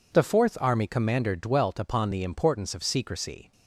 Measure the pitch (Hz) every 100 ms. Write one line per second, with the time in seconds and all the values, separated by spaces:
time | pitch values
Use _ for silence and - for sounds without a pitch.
0 | _ 175 - 214 240 - 131 117 104 127
1 | 110 127 110 90 110 131 101 - - 120
2 | 104 95 92 - 160 117 92 95 - 135
3 | - - - - - _